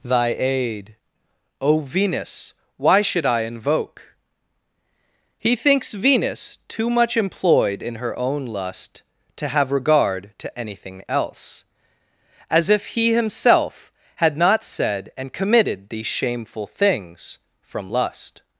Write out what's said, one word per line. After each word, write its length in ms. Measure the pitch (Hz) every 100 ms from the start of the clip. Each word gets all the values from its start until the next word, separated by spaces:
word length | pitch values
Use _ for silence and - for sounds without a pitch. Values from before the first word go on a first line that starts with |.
Thy 260 | 120 123 120
aid, 640 | 117 131 135 123 107 101 - _ _ _ _ _ _
O 200 | 139 156
Venus, 720 | 139 165 196 127 - - - _ _ _
why 240 | 143 196
should 240 | 202 180
I 160 | 139 117
invoke? 760 | 113 117 113 151 107 - - _ _ _ _ _ _ _ _ _ _ _ _ _
He 180 | 220
thinks 380 | 247 285 277 -
Venus 640 | 202 240 262 120 101 - - _
too 220 | - 233
much 280 | 240 233 240
employed 640 | 196 - 185 143 107 101
in 140 | 117
her 220 | 113 120 -
own 280 | 127 143
lust 580 | 131 104 92 - - - _ _ _
to 120 | - 143
have 240 | 147 135
regard 600 | 139 131 156 107 95 98 -
to 200 | - -
anything 440 | 110 98 95 92 -
else, 580 | 139 117 - - - _ _ _ _ _ _ _ _ _
as 200 | 160 160
if 180 | 208 -
he 260 | 233 233
himself 760 | 226 220 - 247 160 101 - - _ _ -
had 200 | 160 147
not 280 | 175 220
said 460 | - - 120 101 98 -
and 160 | 135
committed 560 | - 196 233 147 98 98
these 180 | 110 110
shameful 600 | - 127 120 113 110 104
things 720 | - 202 131 87 85 - - _ _
from 320 | - 113 95
lust. 520 | 120 117 - - - _